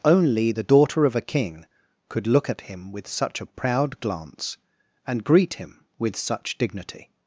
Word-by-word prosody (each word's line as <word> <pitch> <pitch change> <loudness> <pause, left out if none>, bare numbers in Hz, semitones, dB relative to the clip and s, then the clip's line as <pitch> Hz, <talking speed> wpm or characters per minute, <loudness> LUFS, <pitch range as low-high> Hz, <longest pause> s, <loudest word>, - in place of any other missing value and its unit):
Only 150 -9 +5
the 110 -1 -2
daughter 145 +6 +6
of 135 -4 +4
a 120 - 0
King 85 - -4 0.4
could 110 - -5
look 140 +4 +4
at 125 - -4
him 95 0 -13
with 100 -1 -11
such - - -3
a - - -11
proud 135 +3 -2
glance, 90 -10 -6 0.5
and 120 -4 -3
greet 170 - +5
him - - -15
with 115 -4 -2
such - - -4
dignity. - - -6
120 Hz, 175 wpm, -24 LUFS, 105-145 Hz, 0.5 s, daughter